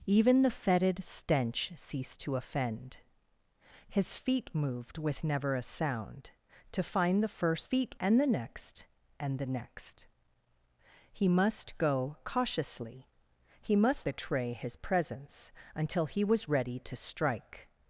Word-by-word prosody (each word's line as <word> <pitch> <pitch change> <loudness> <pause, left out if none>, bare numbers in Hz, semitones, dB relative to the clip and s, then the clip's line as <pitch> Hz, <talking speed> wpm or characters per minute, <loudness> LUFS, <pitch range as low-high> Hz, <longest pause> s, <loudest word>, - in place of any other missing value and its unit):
Even 225 +6 +7
the 260 -1 +5
fetid 185 -2 +2
stench 140 -2 0
ceased 135 -4 -4
to 140 - -3
offend. 130 -1 -4 0.9
His 195 -3 0
feet 260 -1 -1
moved 130 -4 -3
with 155 -2 -3
never 140 -3 0
a 125 - -1
sound 120 - -1 0.4
to - - 0
find 185 +3 +2
the - - +2
first 165 -5 0
feet 255 -1 0
and 215 +7 +5
the 290 - +3
next 135 - -3 0.3
and 140 -2 -2
the 140 - -4
next. 130 -2 -6 1.1
He 195 - +1
must 190 +5 +2
go 145 -3 +1
cautiously; 130 - -2 0.6
he 210 - +2
must 230 - +4
betray 135 -4 -2
his 120 +1 -7
presence 155 -6 -2 0.2
until 155 +2 0
he 205 +7 -1
was 220 -4 +3
ready 125 -4 0
to - - -10
strike. - - 0
155 Hz, 135 wpm, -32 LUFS, 130-195 Hz, 1.1 s, Even